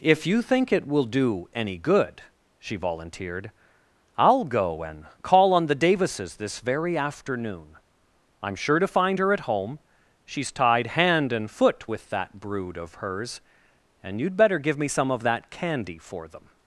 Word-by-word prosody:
"If 155 0 +4
you 210 +8 +2
think 255 +1 +1
it 185 -9 +2
will 145 0 +2
do 115 -7 -1
any 105 -5 -4
good," 85 - +1 0.3
she - - -8
volunteered, 85 +2 -8 0.7
"I'll - - +6
go 80 -1 -2
and 80 -1 -12 0.2
call 190 +1 +6
on 175 -2 +4
the 145 - +2
Davises 165 - +1
this 105 -2 -7
very 155 +8 -2
afternoon. 115 - -6 0.6
I'm 100 0 -6
sure 145 - +2
to 195 - +2
find 190 0 +1
her 190 +2 +3
at 200 - -4
home, 100 +9 -3 0.5
she's - - -6
tied 120 +2 +2
hand 160 -7 +4
and 110 -2 -4
foot - - +1
with - - -9
that - - -5
brood 95 -4 -8
of 85 -1 -13
hers 105 +4 -7 0.6
and 100 +5 -8
you'd 185 +4 -3
better 215 -5 +5
give 150 0 -1
me 150 -1 -1
some 140 -1 0
of 125 -3 -2
that 115 -1 -1
candy 125 - -5
for 80 0 -13
them." - - -21
125 Hz, 175 wpm, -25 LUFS, -, 0.7 s, I'll